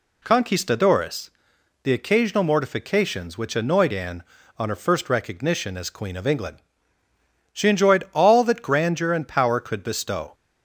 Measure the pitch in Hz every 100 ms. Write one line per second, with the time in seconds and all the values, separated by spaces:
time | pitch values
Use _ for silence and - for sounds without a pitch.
0 | _ _ - 247 240 185 - 113 196 117
1 | 82 - - _ _ _ _ _ 139 123
2 | - 220 226 208 170 151 131 - - 202
3 | 196 98 85 92 113 117 117 185 170 98
4 | 90 87 - _ _ - 110 104 - 175
5 | - 120 - 87 147 170 101 90 87 -
6 | 101 92 110 147 87 80 _ _ _ _
7 | _ _ _ _ _ - 208 202 196 190
8 | - 143 190 233 233 233 - 143 170 170
9 | 170 170 151 - 127 120 - 104 104 -
10 | - 95 76 _ _ _